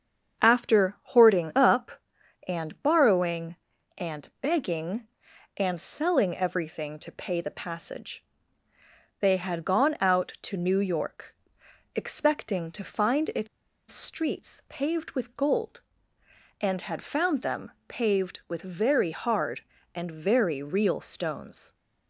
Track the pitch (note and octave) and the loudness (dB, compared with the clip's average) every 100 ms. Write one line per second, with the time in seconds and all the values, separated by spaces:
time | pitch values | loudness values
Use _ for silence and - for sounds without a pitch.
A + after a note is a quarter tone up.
0 | _ _ _ _ A3+ A#3+ - G#3+ F#3+ - | _ _ _ _ 4 4 4 4 4 -2
1 | - A#3+ A3+ F#3+ D#3+ B3+ A3+ A#3 - - | 2 8 8 8 0 4 4 4 -2 -20
2 | _ _ _ _ - F3 D#3+ - C#4+ E4 | _ _ _ _ -6 -4 -6 -4 0 4
3 | B3+ F#3 F3 E3+ E3 E3+ _ _ _ - | 6 4 2 -2 -8 -12 _ _ _ -8
4 | F3 D3+ - _ C#4 E4+ - D#3+ E3 A3 | -6 -6 -12 _ -2 0 0 -4 -2 -6
5 | - _ _ - _ - F#3 F3 - - | -8 _ _ -20 _ -4 -2 -2 -4 -2
6 | E4 E4 F#3+ E3 F3+ F3+ D#3+ - D3+ D#3 | 0 2 2 0 -2 -2 -6 -8 -8 -8
7 | - - - F3 E3+ - F#3 E3+ - - | -12 -12 -4 -4 -4 -8 -10 -6 -6 -6
8 | - - _ _ _ _ _ _ _ _ | -10 -16 _ _ _ _ _ _ _ _
9 | _ _ G3 F#3 F#3 E3+ D#3+ G3 D4 D4 | _ _ 2 2 0 -4 0 2 2 2
10 | F#3+ F#3 - - - F3+ F3+ F#3+ G3 E3 | 2 2 0 -10 -6 -2 0 2 0 -2
11 | C#3+ - - _ _ _ - _ _ - | -4 -8 -20 _ _ _ -20 _ _ -8
12 | - - D4 D4 - F#3 E3 - F3+ - | -4 0 0 0 -4 -4 -4 -8 -8 0
13 | G#3+ C#4 D#4 - G#3+ _ _ _ - - | 0 2 -2 -4 -8 _ _ _ -10 -4
14 | - - D#4+ F#3+ - - _ - D4 E4+ | -4 -4 -4 -4 -8 -10 _ -6 -2 -2
15 | - C4+ A3+ - C#4+ G3 - - _ _ | -4 -8 -8 -2 0 0 -2 -14 _ _
16 | _ _ _ _ _ _ G3 F#3 - E3 | _ _ _ _ _ _ -2 -2 -4 -8
17 | - D4 F4+ C#4 C3+ A#2+ - _ _ - | -4 -2 0 0 -2 -6 -8 _ _ -4
18 | A#3 G3 F#3 - _ E3+ F#3+ E3+ A3+ C#4+ | 0 2 0 -8 _ -8 -8 -2 2 2
19 | F3+ D#3 A#3 G#3 C#3+ B2+ _ _ _ E3+ | 0 -2 -2 0 -2 -6 _ _ _ -8
20 | F3 D#3+ D#3+ B3 F#3+ C#3 C#3+ F#3+ G#3 - | -8 -4 0 2 2 -2 -2 0 2 0
21 | - - E3 C3+ - - - _ _ _ | -4 -4 -4 -6 -10 -12 -12 _ _ _